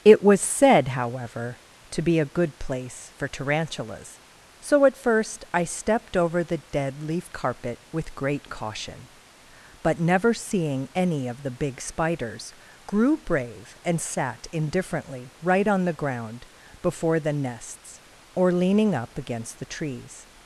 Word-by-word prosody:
It 215 -2 +11
was 200 -2 +8
said, 245 - +7
however, 120 -2 -5 0.3
to - - -2
be 170 0 +3
a 155 - +3
good 170 0 -1
place 125 -2 -9
for 140 - -3
tarantulas, 150 +3 -4 0.4
so 290 -1 +4
at 270 -1 +6
first 225 -5 +1
I 175 0 +3
stepped 220 +4 -1
over 175 0 +2
the 170 0 -3
dead 140 -1 -5
leaf 165 +3 -5
carpet 120 -2 -5
with 160 -1 -6
great 140 +1 -3
caution; 110 0 -9 0.7
but 160 0 +2
never 185 +7 +4
seeing 155 - -2
any 170 -8 0
of 125 +4 -9
the 135 - -4
big 130 0 -5
spiders, 145 -10 -4 0.3
grew 230 +9 +4
brave 140 - -4
and 170 -2 +1
sat 130 - -4
indifferently 155 -5 -4
right 185 +5 +3
on 195 -3 +3
the 175 - +1
ground 125 -5 -6 0.3
before 165 -1 +1
the 155 -1 -1
nests, 130 -5 -7 0.3
or 180 +1 +4
leaning 190 +3 +4
up 120 +4 -6
against 120 -4 -8
the 135 - -10
trees. 135 -2 -9
155 Hz, 145 wpm, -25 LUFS, 130-180 Hz, 0.7 s, It